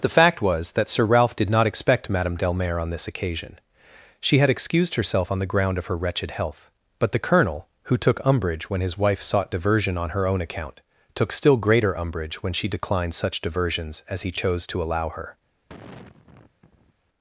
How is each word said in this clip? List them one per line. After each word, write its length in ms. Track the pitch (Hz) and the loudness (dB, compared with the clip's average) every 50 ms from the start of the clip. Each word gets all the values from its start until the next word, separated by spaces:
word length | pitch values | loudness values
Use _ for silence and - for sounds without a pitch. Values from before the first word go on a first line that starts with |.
The 80 | - 131 | -2 4
fact 320 | - 165 165 170 165 - | 4 6 6 6 4 2
was 300 | 107 95 87 82 85 - | 0 0 2 2 -2 0
that 180 | - - 107 - | 0 0 2 2
Sir 160 | - - 117 | 2 2 4
Ralph 300 | 104 117 120 120 117 - | 4 6 4 4 2 2
did 160 | - 107 95 | -2 0 2
not 160 | 110 113 113 | 4 2 2
expect 420 | 107 - - - - 127 117 - - | 2 0 0 2 2 2 2 0 -2
Madame 260 | 101 90 90 87 87 | -2 0 0 -2 -2
Delmare 460 | 85 95 90 90 90 92 87 85 85 | 0 -2 0 0 0 -2 -2 -2 -2
on 80 | 82 85 | -4 -4
this 180 | 85 82 - | -2 -4 -4
occasion; 520 | - - - 101 90 85 80 - - - - _ _ _ _ _ - - - - - _ _ | -4 -4 -6 -6 -4 -4 -6 -10 -12 -18 -20 _ _ _ _ _ -20 -20 -20 -20 -20 _ _
she 200 | - - 151 135 | 0 2 4 4
had 100 | 143 135 | 4 4
excused 460 | 123 - - - - 165 180 - - | 4 2 0 0 2 2 2 2 0
herself 360 | - 107 - - 98 90 - | -2 0 0 0 0 0 0
on 120 | 98 95 | -2 -2
the 120 | 98 90 | -2 0
ground 240 | - 98 95 95 92 | 0 0 2 2 0
of 100 | 90 87 | -2 -4
her 100 | - 95 | -4 -4
wretched 340 | 82 90 90 - - 95 85 | -2 -2 -4 -4 -4 -6 -6
health. 400 | - - 95 80 - - - _ _ _ _ _ _ _ | -6 -6 -6 -6 -6 -12 -20 _ _ _ _ _ _ _
But 100 | 120 104 | -2 0
the 80 | - 117 | 0 -4
colonel, 480 | - - 175 180 135 87 73 76 - _ _ _ | 0 2 4 4 4 2 -2 -8 -12 _ _ _
who 140 | _ - 127 | _ -2 -2
took 280 | 117 - 135 117 - - | 2 2 2 0 2 2
umbrage 460 | 135 139 123 - 87 82 80 - - | 2 2 2 0 -2 -4 -4 -6 -4
when 100 | 101 92 | -4 -2
his 160 | 92 92 87 | -2 -2 -2
wife 240 | 95 101 101 101 - | 0 0 0 2 0
sought 300 | - - - 104 92 - | 0 0 0 0 0 -2
diversion 460 | - 90 82 101 110 110 98 98 90 | -6 -2 0 2 2 2 2 0 -2
on 140 | 87 85 87 | -2 -4 -4
her 140 | - 98 95 | -2 -2 0
own 160 | 92 98 92 | 0 0 0
account, 380 | 85 - - 85 80 67 - - _ _ _ _ _ _ _ | -2 -4 -6 -8 -8 -10 -12 -18 _ _ _ _ _ _ _
took 180 | - 117 - | -2 0 2
still 240 | - - - 151 139 | 2 4 6 6 4
greater 420 | 117 101 107 110 120 107 98 85 85 | 6 4 4 4 4 2 0 -2 -2
umbrage 460 | 85 85 80 82 78 78 - - - | -6 -6 -4 -6 -6 -8 -8 -6 -6
when 80 | 95 | -4
she 160 | 87 - - 98 | -4 -4 -4 -4
declined 440 | 92 90 - - 104 90 87 87 | -4 -6 -4 -2 -2 -2 0 -2
such 280 | 87 - - 98 - - | -2 -2 -2 -2 -4 -4
diversions 640 | - 87 80 90 90 85 82 - 82 78 78 - - - | -6 -4 -2 -2 -2 -2 -2 -4 -6 -6 -6 -8 -6 -6
as 120 | 101 92 | -6 -4
he 100 | - 92 | -4 -4
chose 380 | 87 - - 98 90 85 - - | -6 -2 -2 -2 -2 -2 -4 -4
to 120 | - 95 | -4 -4
allow 280 | 82 82 82 82 82 80 | -2 -2 -2 -2 -2 -4
her. 260 | - - 82 - - _ _ _ _ _ _ _ - - - - - - - - _ _ _ - - - - _ _ _ _ _ _ _ _ _ _ _ _ _ _ _ | -6 -10 -14 -14 -16 _ _ _ _ _ _ _ -20 -20 -18 -18 -18 -18 -20 -20 _ _ _ -20 -20 -20 -20 _ _ _ _ _ _ _ _ _ _ _ _ _ _ _